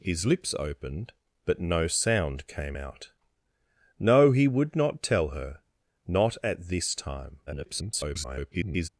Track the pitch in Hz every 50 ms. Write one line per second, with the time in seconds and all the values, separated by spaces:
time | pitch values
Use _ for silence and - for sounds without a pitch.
0 | - 98 87 80 87 120 175 - - - - - 73 76 71 _ - 65 71 76
1 | 120 - _ _ _ _ _ _ _ - 90 - 90 85 85 82 82 82 - -
2 | - 113 117 104 82 71 67 67 - - - - 73 71 69 71 69 67 - -
3 | - - _ _ _ _ _ _ _ _ _ _ _ _ _ _ _ _ _ _
4 | 98 110 120 139 143 143 127 131 139 139 127 131 147 151 - 160 147 147 - -
5 | - - 120 92 80 73 69 71 67 67 71 - _ _ _ _ _ _ _ _
6 | _ - 87 95 107 113 - - - 110 90 - 87 87 92 87 - - - -
7 | - - 69 67 67 67 69 - _ 73 73 71 71 - - - 85 110 - -
8 | 73 73 71 - 73 62 65 71 71 _ - 92 85 95 76 87 82 78 _